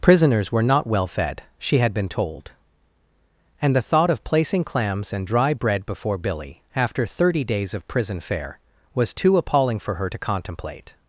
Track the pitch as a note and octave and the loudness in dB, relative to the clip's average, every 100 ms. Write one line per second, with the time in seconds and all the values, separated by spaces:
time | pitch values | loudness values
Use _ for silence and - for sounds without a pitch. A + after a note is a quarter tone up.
0 | - F3+ D#3 A2+ G2 A2+ A#2 C#3 - G#2+ | 8 6 6 4 2 0 2 2 2 0
1 | F#2 - D#2 C#2 - _ - C3+ A#2+ G#2 | 0 -2 -4 -6 -16 _ 0 2 2 0
2 | G2 - F2 D#2+ - _ _ _ _ _ | -4 -2 -4 -6 -16 _ _ _ _ _
3 | _ _ _ _ _ _ D3 C3 - D#3 | _ _ _ _ _ _ 2 2 2 2
4 | F3 D#3+ - D#3+ D#3+ F#3 E3 C3+ G#2+ G2 | 2 0 0 0 2 -2 -2 -2 -2 -2
5 | G2+ G2+ F#2 A#2 C#3 C#3+ A#2 G2+ G2 G2 | -4 -6 0 2 2 0 0 0 -4 -6
6 | A2 F#2+ F#2+ D#2 C#2 - _ C3+ A#2+ - | -4 -2 -2 -4 -8 -16 _ -2 -2 -2
7 | A2+ - F3+ E3 B2 G#2 G2 G2+ - C3+ | -4 0 0 2 -2 -2 -2 -6 -4 -4
8 | G2+ F#2 - E2+ C#2+ - _ _ _ B2+ | -2 -6 -4 -6 -6 -14 _ _ _ -2
9 | A#2 - F#3+ F#3+ - C#3+ C3 A2 - F2 | -2 2 4 4 2 2 2 -2 -4 -4
10 | F#2+ F#2+ - G2 - E2+ D2+ B1+ - _ | -4 -4 -4 -4 -4 -10 -10 -12 -18 _